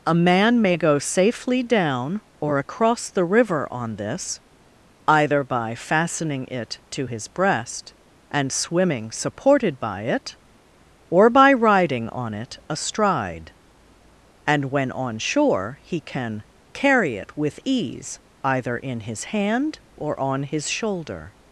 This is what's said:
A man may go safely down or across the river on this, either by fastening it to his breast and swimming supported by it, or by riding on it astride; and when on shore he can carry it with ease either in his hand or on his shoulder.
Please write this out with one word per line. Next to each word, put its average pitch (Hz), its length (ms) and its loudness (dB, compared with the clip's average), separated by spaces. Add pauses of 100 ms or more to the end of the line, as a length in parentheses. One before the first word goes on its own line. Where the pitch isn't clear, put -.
A 160 100 4
man 196 480 4
may 180 140 4
go 156 200 4
safely 240 640 0
down 175 600 0 (180)
or 147 180 0
across 226 540 0
the 185 140 2
river 190 460 2
on 113 260 -6
this, 107 440 -6 (680)
either 147 360 4
by 117 320 -4
fastening 156 720 -2
it 117 320 -8 (120)
to 139 140 -4
his 120 240 -8
breast - 640 -2 (380)
and 139 180 0
swimming 151 640 -2
supported 233 680 0
by 104 260 -6
it, 175 340 -4 (720)
or 202 200 8
by 269 220 6
riding 185 580 2
on 120 220 -6
it 107 260 -10 (120)
astride; 120 840 -2 (920)
and 143 240 2
when 135 220 0
on 120 260 -6
shore 139 640 0
he 170 180 -6
can 113 440 -6 (300)
carry 240 420 2
it - 200 -10
with 147 300 -2
ease 233 540 -4 (240)
either 127 340 0
in 123 220 -6
his 107 240 -8
hand 226 560 -2 (160)
or 151 240 -4
on 135 240 -2
his 147 260 -4
shoulder. 120 640 -6 (180)